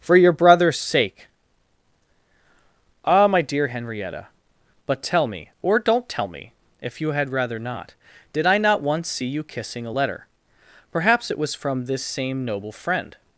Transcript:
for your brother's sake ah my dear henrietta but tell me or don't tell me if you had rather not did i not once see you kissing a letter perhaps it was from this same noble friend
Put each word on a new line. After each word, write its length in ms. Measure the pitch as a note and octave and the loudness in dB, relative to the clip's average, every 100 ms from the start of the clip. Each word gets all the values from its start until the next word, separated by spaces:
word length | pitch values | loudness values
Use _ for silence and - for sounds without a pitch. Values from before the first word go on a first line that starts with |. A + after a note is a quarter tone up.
for 140 | - | 6
your 160 | F3+ F3+ | 6 6
brother's 480 | D#3 F3 F3 F3 - | 4 6 6 4 0
sake 480 | - D3+ G#2 _ - _ _ _ _ _ _ _ _ _ _ _ _ _ _ _ _ _ | -2 0 0 _ -20 _ _ _ _ _ _ _ _ _ _ _ _ _ _ _ _ _
ah 220 | - F#3 G3+ | 4 6 6
my 160 | F#3+ | 4
dear 240 | D3+ C#3+ C#3+ | 0 -2 -2
henrietta 600 | A#2+ A#2 G#2+ F#2 D#2+ - _ _ _ _ _ - | -4 -8 -8 -8 -8 -14 _ _ _ _ _ -4
but 160 | C3+ | -4
tell 240 | - F3 C3+ | 0 0 0
me 220 | F#2 D2+ _ | -4 -14 _
or 160 | F3 A3+ | 0 2
don't 320 | A3+ A#3 A#3+ | 2 0 -2
tell 180 | - G2+ | -6 -4
me 260 | D#2 - _ _ _ | -8 -18 _ _ _
if 180 | B2 - | -12 -6
you 120 | D#3 | -4
had 200 | C#3+ C#3 | -2 -2
rather 280 | C3 B2 A2+ | -2 -4 -4
not 340 | A#2 A2+ F2 _ _ - _ | -6 -8 -12 _ _ -20 _
did 140 | D3+ E3 | 0 2
i 100 | G3+ | 4
not 240 | G#3+ G#3 | 2 2
once 280 | C#3+ D#3+ E3+ | 0 -2 -4
see 180 | - B2+ | -6 -4
you 160 | C#3+ | -4
kissing 420 | D3+ - A2 A#2+ | -6 -10 -8 -10
a 60 | A#2 | -6
letter 380 | A#2+ C3+ F2 - _ _ _ _ - _ | -2 -2 -4 -14 _ _ _ _ -20 _
perhaps 380 | E3+ F#3 A#3 - | -2 2 0 0
it 60 | - | -4
was 160 | D3+ | -4
from 320 | - C#3+ C3 | -4 -4 -4
this 200 | B2 C3 | -4 -6
same 400 | - - C3 C3 | -6 -6 -4 -4
noble 260 | B2 G2+ G#2 | -4 -4 -6
friend 460 | - - F3+ F2 - _ | -10 -4 -4 -6 -18 _